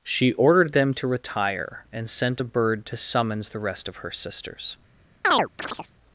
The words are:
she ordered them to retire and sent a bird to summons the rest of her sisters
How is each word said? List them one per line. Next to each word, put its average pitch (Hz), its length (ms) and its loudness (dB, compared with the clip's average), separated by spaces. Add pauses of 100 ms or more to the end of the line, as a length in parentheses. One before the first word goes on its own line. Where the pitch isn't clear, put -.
she - 300 2
ordered 160 400 6
them 139 220 4
to - 120 -4
retire 101 760 -2 (100)
and 113 160 -6
sent 123 320 0
a 131 60 0
bird 113 420 0
to - 100 -8
summons 110 520 0
the 110 100 -8
rest 98 300 -4
of 92 80 -12
her - 140 -10
sisters - 680 -8 (1400)